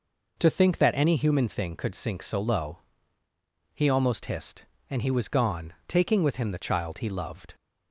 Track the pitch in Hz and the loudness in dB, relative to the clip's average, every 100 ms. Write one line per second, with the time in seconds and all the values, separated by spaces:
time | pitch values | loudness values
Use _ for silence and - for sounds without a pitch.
0 | _ _ _ _ 165 - 185 - 131 131 | _ _ _ _ 2 6 2 4 2 4
1 | 151 156 151 147 120 - 90 82 117 - | 2 2 2 2 0 -2 -4 -4 -4 -4
2 | 120 92 - 101 107 101 76 80 _ _ | -4 -4 -4 -2 0 0 -2 -10 _ _
3 | _ _ _ _ _ _ _ - 147 135 | _ _ _ _ _ _ _ -2 2 4
4 | 131 117 - 82 - - - _ _ 131 | 2 0 -4 -6 -6 -10 -18 _ _ -4
5 | 127 127 - 139 117 85 82 - - 180 | 0 0 0 0 0 -2 -8 -14 -2 0
6 | 180 214 156 - 110 92 - 90 82 - | 2 2 2 0 -4 -4 -2 -2 -2 -6
7 | 110 95 80 - - - _ _ _ | -4 -4 -6 -10 -18 -20 _ _ _